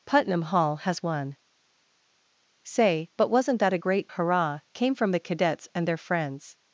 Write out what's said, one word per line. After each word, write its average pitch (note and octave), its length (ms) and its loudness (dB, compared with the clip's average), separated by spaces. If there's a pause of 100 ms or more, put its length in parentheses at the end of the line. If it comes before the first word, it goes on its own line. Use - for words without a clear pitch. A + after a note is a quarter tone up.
"Putnam F#3 380 2
Hall D#3 340 2
has F3 260 -4
won!" C#3+ 340 -4 (1300)
"Say, E3+ 520 0
but A3 140 2
wasn't B3 300 2
that F#3+ 140 2
a F3 40 0
great! F#3 340 -2
hurrah!" E3+ 540 0 (140)
came C4 200 0
from G#3 180 0
the F3 80 0
cadets E3+ 540 -2
and F3 120 -2
their E3+ 100 0
friends. D3 600 -6 (180)